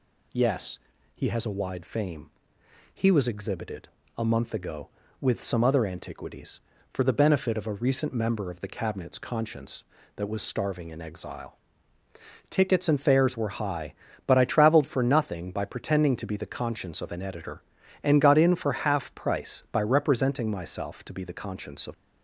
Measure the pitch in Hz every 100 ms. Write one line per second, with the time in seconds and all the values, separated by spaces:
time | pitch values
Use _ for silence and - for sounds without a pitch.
0 | _ _ _ 120 120 92 - - _ _
1 | _ _ 123 117 110 98 92 92 85 113
2 | 98 80 76 _ _ _ _ - _ -
3 | 190 170 120 101 104 90 - 76 - _
4 | _ - 113 113 117 104 90 76 - _
5 | _ _ 135 113 - 117 120 135 101 90
6 | - 85 85 73 - - _ _ _ -
7 | 123 120 151 143 - 107 104 101 123 131
8 | 147 127 113 110 92 90 95 - 110 98
9 | 82 - - 117 113 - 67 - _ _
10 | _ - 104 107 - - 101 92 82 80
11 | 80 80 78 69 67 _ _ _ _ _
12 | _ - - - _ - 190 185 - 143
13 | - 135 131 - 107 - 104 85 78 -
14 | - - - 127 127 - 151 160 143 -
15 | 120 147 - 85 90 98 101 117 - 151
16 | 151 120 107 104 101 - 120 113 92 80
17 | 90 87 95 87 - 78 _ _ - -
18 | 143 147 143 143 170 175 143 - 151 143
19 | - - 143 82 - - _ 113 107 135
20 | 147 123 135 135 110 101 87 - 76 -
21 | - 90 90 - 101 92 - 69 - -
22 | _ _